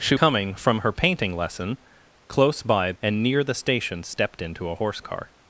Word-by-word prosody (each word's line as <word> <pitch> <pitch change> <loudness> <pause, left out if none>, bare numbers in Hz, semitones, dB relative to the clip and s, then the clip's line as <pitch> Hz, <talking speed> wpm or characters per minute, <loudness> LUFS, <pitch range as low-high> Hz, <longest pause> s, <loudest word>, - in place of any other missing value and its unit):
She 140 - +4
coming 105 -10 +3
from 110 +4 +2
her 110 0 0
painting 135 - +2
lesson, 90 +7 -5 0.5
close 140 +2 +3
by 95 -5 +2
and 105 0 0
near 135 +4 +3
the 130 -2 -2
station 115 -9 -1
stepped - - -3
into 85 +1 -7
a 85 - -4
horse 105 0 -3
car. - - -10
110 Hz, 185 wpm, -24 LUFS, 95-135 Hz, 0.5 s, She